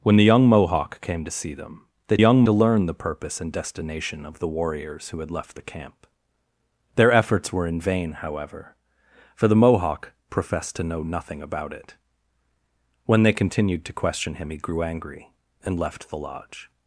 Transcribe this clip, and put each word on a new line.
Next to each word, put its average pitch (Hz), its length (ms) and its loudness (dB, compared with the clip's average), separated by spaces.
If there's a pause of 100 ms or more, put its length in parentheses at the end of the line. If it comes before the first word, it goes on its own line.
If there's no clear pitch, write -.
When 104 120 6
the 104 80 8
young 117 260 6
Mohawk 87 520 2
came 82 240 -6
to 78 120 -10
see 78 160 -10
them - 320 -18 (220)
they 107 100 2
young 120 280 8
to 107 160 4
learn 110 260 4
the 82 140 -6
purpose - 380 -8
and 82 140 -8
destination 80 720 -8
of 76 140 -16
the 87 100 -4
warriors 78 600 -6
who 82 100 -10
had 78 120 -10
left 78 240 -10
the - 80 -16
camp. - 420 -16 (880)
Their 117 160 6
efforts 110 400 2
were 90 140 -2
in 82 160 -4
vain, 90 300 -4
however, 76 640 -12 (600)
for 113 120 0
the 107 80 4
Mohawk 104 580 2 (160)
professed - 460 -6
to 92 80 -8
know 82 180 -6
nothing 80 400 -10
about 76 320 -10
it. - 220 -20 (1120)
When 110 160 4
they 107 100 4
continued 95 520 -2
to - 80 -14
question - 420 -6
him 76 160 -10
he 78 60 -10
grew 82 260 -6
angry, 78 480 -10 (340)
and 92 140 -4
left 78 300 -8
the - 80 -10
lodge. 71 520 -14 (180)